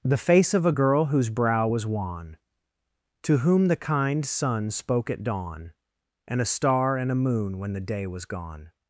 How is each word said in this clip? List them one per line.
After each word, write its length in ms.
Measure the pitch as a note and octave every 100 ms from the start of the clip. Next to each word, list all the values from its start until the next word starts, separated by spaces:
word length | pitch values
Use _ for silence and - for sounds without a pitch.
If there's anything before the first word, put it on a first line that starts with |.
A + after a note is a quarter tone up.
The 140 | C3 C3+
face 360 | - F3+ F#3
of 100 | G3
a 60 | E3+
girl 360 | C#3+ C3+ C#3+ D#3
whose 240 | C#3 A#2
brow 380 | A2 A#2 A2+
was 220 | A2+ A#2 A2
wan; 500 | G#2+ F#2 F2 E2 D#2+ _ _ _ _ _ _ _ _
To 160 | - C#3+
whom 280 | D3 F#3+ F#3
the 100 | E3
kind 480 | - D3 C3+ D3
sun 440 | C#3 - C#3 A2+ G#2+
spoke 400 | - - B2 A#2
at 140 | -
dawn, 500 | G#2+ G2+ F2 D#2+ E2 _ _ _ _ _ -
And 140 | B2
a 40 | A#2
star 520 | - C#3+ C3 C3 C3
and 120 | B2+
a 60 | C3
moon 440 | C3 A#2 G2+ F#2+
when 120 | G2+
the 80 | G2
day 260 | F#2+ G#2 F#2+
was 200 | F2+ -
gone. 460 | F#2+ E2 D#2 D#2 _